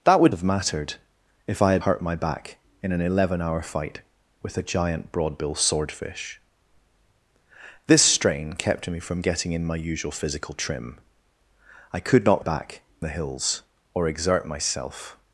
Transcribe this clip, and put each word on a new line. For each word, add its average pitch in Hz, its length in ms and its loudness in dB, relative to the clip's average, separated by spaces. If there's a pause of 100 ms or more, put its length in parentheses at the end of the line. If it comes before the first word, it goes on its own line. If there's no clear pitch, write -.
That 185 160 8
would 160 140 8
have 87 140 -2
mattered 92 520 -2 (520)
if 104 140 0
I 95 100 8
had 92 120 4
hurt 95 240 0
my 85 120 -2
back 82 440 -4 (240)
in 92 100 -2
an 87 80 0
eleven 92 400 2
hour 82 220 -2
fight - 400 -8 (400)
with - 140 -8
a 92 60 -2
giant 85 480 -2
broadbill 76 460 -2
swordfish. - 840 -4 (1500)
This 151 160 8
strain 78 500 2
kept - 360 -2
me 85 100 -4
from 87 240 -4
getting 87 300 -2
in 85 120 -2
my 82 120 -2
usual 80 340 -6
physical 78 420 -6
trim. 60 460 -8 (920)
I 90 80 -4
could 113 240 6
not 101 180 6
back - 440 -6 (160)
the 80 80 -6
hills, 71 540 -4 (320)
or 87 140 0
exert 85 380 0
myself. - 720 -8 (180)